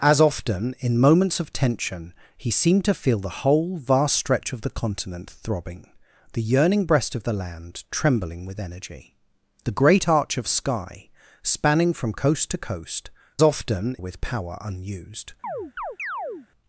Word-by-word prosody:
As 150 0 +7
often, 130 - +2
in 120 -2 0
moments 165 +8 +6
of 170 - -6
tension, 95 - -2 0.2
he - - -5
seemed 170 - +4
to 205 - +4
feel 125 -9 +1
the 95 -3 -8
whole 160 +6 +3
vast 135 0 +3
stretch 130 -3 +1
of 125 -4 -8
the - - -4
continent 95 -5 -6
throbbing; 90 -4 -8 0.4
the 115 - -2
yearning 160 - +3
breast 150 -7 +3
of 120 - -4
the 110 0 -2
land 85 -2 -10
trembling 95 - 0
with 95 +2 -10
energy; 90 -8 -11 0.5
the - - -4
great 170 +5 +6
arch 150 -4 +3
of 120 - -6
sky, - - -2 0.3
spanning 165 +3 +3
from 115 -8 -4
coast 145 +5 +1
to 180 - -2
coast, 95 - -7 0.3
often 125 - +2
with 90 -2 -11
power 90 -8 -6
unused. 100 0 -10
120 Hz, 145 wpm, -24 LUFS, 95-150 Hz, 0.5 s, As